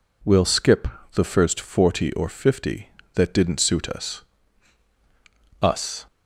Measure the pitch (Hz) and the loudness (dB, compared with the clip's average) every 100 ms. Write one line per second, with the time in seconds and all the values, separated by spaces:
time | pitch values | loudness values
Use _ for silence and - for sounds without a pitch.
0 | _ _ - 98 90 - - 110 - - | _ _ 2 4 4 2 4 2 0 -12
1 | - - 92 - 82 - - - 90 - | -6 -4 0 0 0 -2 -6 2 2 2
2 | 76 - 82 - 135 - - - - - | -4 -4 -8 0 -2 0 -6 -8 -14 -20
3 | _ - 90 107 87 76 - 82 - - | _ -2 0 2 0 0 -2 -2 -4 -10
4 | - - _ _ _ _ _ _ _ _ | -12 -14 _ _ _ _ _ _ _ _
5 | _ _ _ _ _ _ 90 - - - | _ _ _ _ _ _ -2 0 -8 -12
6 | - _ | -18 _